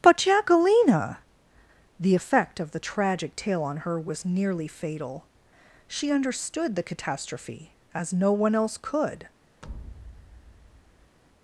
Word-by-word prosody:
But 350 -1 +10
Jacquelina! 390 +3 +5 0.8
the 185 +2 +4
effect 215 +5 +1
of 160 -4 -6
the 160 - -7
tragic 185 -4 -2
tale 190 -6 -2
on 145 0 -4
her 170 +1 -4
was 160 +1 -8
nearly 185 -3 -2
fatal. 155 -5 -9 0.6
She 290 -1 -3
understood 275 0 -2
the 175 - -1
catastrophe, 165 -1 -8 0.2
as 170 +2 -5
no 195 +2 +3
one 215 +1 +2
else 220 0 0
could! 295 +1 -4
190 Hz, 115 wpm, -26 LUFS, 165-265 Hz, 0.8 s, But